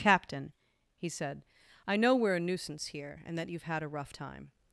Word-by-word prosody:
"Captain," 175 -8 +5 0.5
he 175 - -4
said, 150 -3 -5 0.4
"I 200 - +3
know 240 +5 +8
we're 215 -7 +5
a - - +2
nuisance 170 -4 -2
here, 145 +1 -10
and 165 +1 -6
that 165 +1 -3
you've 170 -1 -8
had 160 -1 -1
a - - -4
rough 145 -2 -7
time. 70 +1 -12
165 Hz, 205 wpm, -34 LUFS, 145-185 Hz, 0.5 s, know